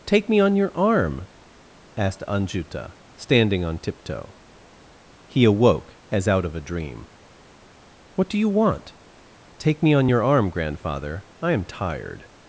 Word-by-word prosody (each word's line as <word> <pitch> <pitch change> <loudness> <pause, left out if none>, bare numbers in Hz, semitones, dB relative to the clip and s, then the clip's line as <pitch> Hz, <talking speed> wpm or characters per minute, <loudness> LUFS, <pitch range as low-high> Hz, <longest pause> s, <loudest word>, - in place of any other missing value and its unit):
"Take 205 +1 +3
me 215 -2 +4
on 200 0 +5
your 200 -1 +1
arm," 180 - +1 0.7
asked 95 0 -3
Anjuta, 100 -3 -5 0.2
standing 100 -6 +3
on 80 -1 -5
tiptoe. - - -10 0.9
He 130 - +2
awoke 110 +3 +3
as 105 -2 -1
out 95 -2 +3
of 85 -2 -7
a 80 - -7
dream. 80 0 -10 1.0
"What 190 - +1
do 210 - -4
you 215 +1 +2
want?" 215 +2 0 0.6
"Take 155 +1 -1
me 155 -2 +6
on 135 -3 +4
your 120 -3 +3
arm, 130 -7 +3
Grandfather. 75 0 -6 0.2
I - - +1
am - - 0
tired." - - -9
110 Hz, 145 wpm, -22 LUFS, -, 1.0 s, me